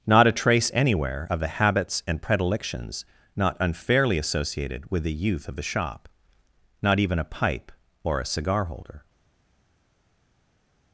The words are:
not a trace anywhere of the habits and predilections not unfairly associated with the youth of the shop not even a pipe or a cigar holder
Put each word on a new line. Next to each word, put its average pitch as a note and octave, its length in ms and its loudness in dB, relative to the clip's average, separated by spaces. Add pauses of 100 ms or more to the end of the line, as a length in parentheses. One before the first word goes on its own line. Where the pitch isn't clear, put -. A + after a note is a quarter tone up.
not A2 180 8
a A#2 60 6
trace A#2+ 420 2
anywhere D#2+ 560 0
of E2+ 120 -2
the D#2+ 180 -4
habits G2+ 480 2
and D#2+ 160 -2
predilections F2+ 800 -2 (300)
not G2 260 0
unfairly G#2 580 2
associated C#2 720 -4
with F2 140 0
the E2 80 -2
youth E2 360 -2
of C#2+ 80 -10
the A2 60 -8
shop D#2+ 460 -6 (760)
not G2 160 4
even F2+ 200 2
a D#2 60 -2
pipe - 480 -4 (320)
or D2 160 0
a C2+ 60 -6
cigar F#2 380 -2
holder - 400 -12 (1900)